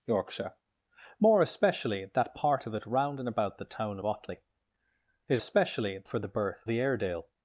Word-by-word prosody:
Yorkshire, -, -, -2 dB, 0.6 s
more 215 Hz, -4 st, +8 dB
especially 115 Hz, -, +1 dB
that -, -, +2 dB
part 145 Hz, -2 st, +1 dB
of 115 Hz, -, -7 dB
it 105 Hz, -, -5 dB
round 135 Hz, +4 st, 0 dB
and 125 Hz, -2 st, -3 dB
about 110 Hz, -, -2 dB
the -, -, -8 dB
town 105 Hz, -3 st, -5 dB
of 95 Hz, -, -9 dB
Otley, 105 Hz, 0 st, -4 dB, 0.9 s
is -, -, +3 dB
especially 95 Hz, -1 st, +1 dB
for -, -, -4 dB
the 105 Hz, -, -6 dB
birth 100 Hz, +1 st, -3 dB
the 115 Hz, 0 st, 0 dB
Airedale. 120 Hz, -10 st, -1 dB
115 Hz, 170 wpm, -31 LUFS, 100-140 Hz, 0.9 s, more